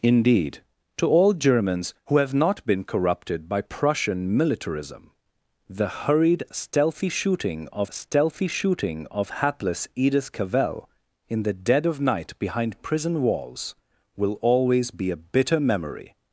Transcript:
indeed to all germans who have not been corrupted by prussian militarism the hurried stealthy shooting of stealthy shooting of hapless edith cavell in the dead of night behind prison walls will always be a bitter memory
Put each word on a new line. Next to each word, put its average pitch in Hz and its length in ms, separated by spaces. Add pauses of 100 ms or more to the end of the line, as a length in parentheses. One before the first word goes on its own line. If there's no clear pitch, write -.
indeed 117 580 (360)
to 170 100
all 190 260
germans 117 600 (140)
who 143 100
have 139 160
not 160 320
been 98 180
corrupted 87 640
by 101 140
prussian 101 720
militarism 90 760 (580)
the 98 180
hurried 160 640
stealthy - 580
shooting 101 640
of 101 200
stealthy 160 580
shooting 90 640
of 101 200
hapless 107 680
edith 135 360
cavell 101 580 (380)
in 110 160
the 104 100
dead 117 320
of 156 160
night 113 380
behind 110 420
prison 156 400
walls 110 540 (400)
will 101 260
always 127 500
be 92 200
a 85 60
bitter 131 420
memory 85 560 (180)